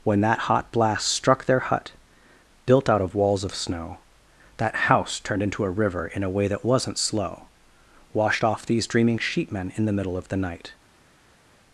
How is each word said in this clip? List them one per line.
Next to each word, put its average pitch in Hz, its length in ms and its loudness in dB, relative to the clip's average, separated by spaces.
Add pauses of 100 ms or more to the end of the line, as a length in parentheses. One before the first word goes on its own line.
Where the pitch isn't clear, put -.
When 104 180 2
that 110 180 2
hot - 320 0
blast 110 360 0
struck - 380 2
their 131 140 4
hut, - 320 -4 (720)
built 131 240 6
out 107 120 4
of 92 120 -2
walls 101 300 2
of 92 100 -6
snow, 85 440 -8 (600)
That 110 180 -2
house - 440 2
turned 101 240 -2
into 104 200 -2
a 98 60 0
river 90 380 -2
in 98 160 -6
a 95 60 -2
way 101 180 0
that 101 180 -4
wasn't 123 320 0
slow; 92 500 -4 (680)
Washed 107 300 0
off 107 220 0
these 113 220 0
dreaming 117 320 2
sheepmen 98 580 -4
in 110 80 0
the 107 80 0
middle 95 240 -2
of 90 120 -8
the 101 80 -4
night. 90 380 -6 (1000)